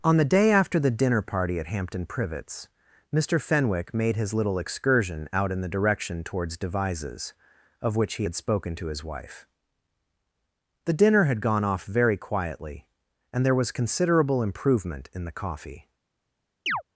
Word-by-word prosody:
On 160 0 +6
the 155 - +5
day 195 +10 +6
after 195 -4 +5
the 140 -3 +3
dinner 125 -1 +2
party 90 -3 -2
at 80 - -7
Hampton 90 -2 -5
Privets - - -6 0.4
Mister 155 +2 +2
Fenwick 125 - 0
made 115 0 +1
his 110 -2 -3
little 105 -4 0
excursion 90 - 0
out 95 0 0
in 95 0 -3
the 90 - -4
direction 95 -2 -1
towards 85 -2 -5
Devizes, 90 -8 -5 0.5
of 115 -2 0
which 110 -1 0
he 105 - -2
had 90 -4 -3
spoken 95 -6 -2
to 85 - -8
his 75 -1 -6
wife. 75 -5 -12 1.4
The 170 - +1
dinner 205 +4 +7
had 130 -8 +1
gone 110 -2 +1
off 95 -2 -1
very 110 +1 +3
quietly, 80 -7 -6 0.4
and 125 +1 0
there 130 -1 +4
was 125 -3 +1
considerable 140 +2 +2
improvement 95 - -1
in 90 -1 -8
the 85 - -9
coffee. - - -9
105 Hz, 160 wpm, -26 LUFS, 90-130 Hz, 1.4 s, dinner